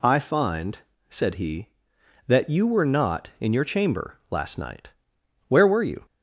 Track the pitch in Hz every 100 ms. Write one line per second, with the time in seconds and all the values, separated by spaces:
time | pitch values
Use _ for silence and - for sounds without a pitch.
0 | 123 143 - 151 120 82 87 - _ _
1 | _ - 110 85 82 80 - _ _ _
2 | _ _ - 127 - 156 233 226 147 143
3 | 113 80 - _ 110 117 151 196 202 95
4 | - - _ 78 71 - 65 - - _
5 | _ _ _ _ _ 135 202 214 196 -
6 | - _